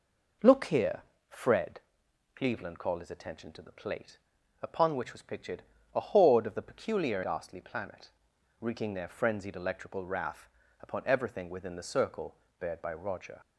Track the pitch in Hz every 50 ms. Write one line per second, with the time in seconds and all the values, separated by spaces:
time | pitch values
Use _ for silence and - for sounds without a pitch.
0 | _ _ _ _ _ _ _ _ - 233 269 262 - - 165 123 98 85 - -
1 | - _ _ _ _ _ - - - 131 113 92 78 - - - _ _ _ _
2 | _ _ _ _ _ _ _ - 139 127 113 98 92 87 85 - - 98 87 87
3 | 87 - 87 - - 92 78 - - - - - - - _ - - 107 87 -
4 | - - - _ _ _ _ _ _ _ _ _ - - - - 165 160 151 127
5 | 117 - - - - - 110 95 - - 90 - - _ _ _ _ _ _ 117
6 | - - - 208 180 147 123 113 107 110 - - - - - - - - 220 202
7 | 170 127 104 92 92 95 82 78 - - - 90 - - - 120 101 - - -
8 | - - _ _ _ _ _ _ _ _ _ _ 110 117 113 - 113 107 98 92
9 | 87 85 - - 120 117 107 101 95 101 90 92 90 92 92 - - - - 98
10 | 92 87 95 90 82 76 - - - _ _ _ _ _ _ _ - - - 101
11 | - - 135 131 127 104 - 95 90 85 90 92 90 92 87 87 85 - - 135
12 | 113 92 - - 78 78 - _ _ _ _ _ 90 85 82 80 - 85 80 80
13 | 90 101 92 85 - - - - - _ _